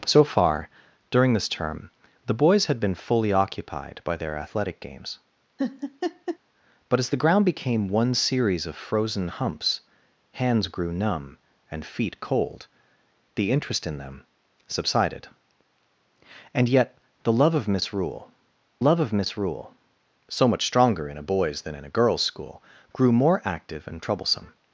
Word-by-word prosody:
So 150 Hz, -, +8 dB
far, 75 Hz, -, +1 dB, 0.4 s
during 125 Hz, 0 st, +5 dB
this 110 Hz, -, +1 dB
term, -, -, -5 dB, 0.3 s
the -, -, 0 dB
boys 175 Hz, -, +5 dB
had 145 Hz, -6 st, -1 dB
been 100 Hz, -4 st, 0 dB
fully 110 Hz, +3 st, +1 dB
occupied 95 Hz, 0 st, -2 dB
by 85 Hz, -, -2 dB
their 80 Hz, -2 st, -6 dB
athletic 90 Hz, +5 st, -5 dB
games; -, -, -11 dB, 1.7 s
but 125 Hz, -, +3 dB
as 125 Hz, 0 st, -1 dB
the 140 Hz, -2 st, -1 dB
ground 180 Hz, +7 st, +6 dB
became 120 Hz, -, 0 dB
one 115 Hz, +5 st, +2 dB
series 115 Hz, -, +2 dB
of -, -, -9 dB
frozen 110 Hz, -4 st, -2 dB
humps, 85 Hz, -, -1 dB, 0.5 s
hands 120 Hz, -6 st, +1 dB
grew 85 Hz, -1 st, -5 dB
numb, 85 Hz, -7 st, -3 dB, 0.3 s
and 75 Hz, 0 st, -9 dB
feet -, -, -5 dB
cold, -, -, -3 dB, 0.7 s
the 100 Hz, -, 0 dB
interest 125 Hz, -8 st, 0 dB
in 75 Hz, -2 st, -6 dB
them 70 Hz, 0 st, -14 dB, 0.5 s
subsided; -, -, 0 dB, 1.3 s
and 125 Hz, -1 st, +3 dB
yet 125 Hz, -2 st, +3 dB, 0.3 s
the 115 Hz, -, +3 dB
love 145 Hz, +8 st, +5 dB
of 120 Hz, -, -1 dB
misrule 95 Hz, -1 st, -3 dB, 0.5 s
love 155 Hz, +6 st, +4 dB
of 125 Hz, -, -1 dB
misrule, 100 Hz, -1 st, -3 dB, 0.5 s
so -, -, +3 dB
much -, -, +2 dB
stronger 115 Hz, -12 st, +4 dB
in 70 Hz, 0 st, -11 dB
a 75 Hz, -, -11 dB
boys' 75 Hz, -3 st, -1 dB
than 80 Hz, 0 st, -9 dB
in 70 Hz, -1 st, -13 dB
a 70 Hz, -, -19 dB
girls' -, -, +4 dB
school, -, -, -4 dB, 0.3 s
grew 125 Hz, -2 st, +4 dB
more 155 Hz, +11 st, +5 dB
active -, -, -7 dB
and -, -, -12 dB
troublesome. -, -, -1 dB
110 Hz, 150 wpm, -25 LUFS, 85-125 Hz, 1.7 s, So